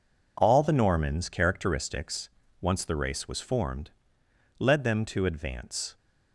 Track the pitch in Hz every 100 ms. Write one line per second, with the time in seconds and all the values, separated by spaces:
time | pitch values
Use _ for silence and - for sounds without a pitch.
0 | _ _ _ - 101 131 156 147 104 85
1 | 73 78 82 - 87 - 101 69 - -
2 | 82 - - _ _ _ 87 92 - 78
3 | 67 67 - - - 127 76 65 76 _
4 | _ _ _ _ _ _ 117 151 123 107
5 | 110 104 92 76 71 62 - - - -
6 | _ _ _